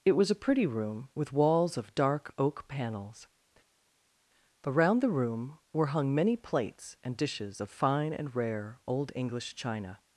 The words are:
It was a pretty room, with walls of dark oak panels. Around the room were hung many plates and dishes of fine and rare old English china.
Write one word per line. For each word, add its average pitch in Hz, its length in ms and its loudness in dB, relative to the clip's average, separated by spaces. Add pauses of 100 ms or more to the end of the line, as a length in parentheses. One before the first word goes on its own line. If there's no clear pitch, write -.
It 190 100 6
was 190 180 4
a 208 40 4
pretty 262 300 2
room, 110 480 -4
with 151 180 -4
walls 156 460 4
of 120 160 -8
dark 143 460 0
oak 139 280 0
panels. 113 600 -8 (1400)
Around 165 340 4
the 262 80 2
room 127 480 0 (160)
were 151 240 0
hung 139 160 2
many 202 240 2
plates - 640 -4
and 127 140 -6
dishes 107 420 -6
of 104 120 -6
fine 147 420 0
and 135 240 -6
rare 110 500 -4
old 131 280 -2
English 120 420 -6
china. 107 440 -6 (160)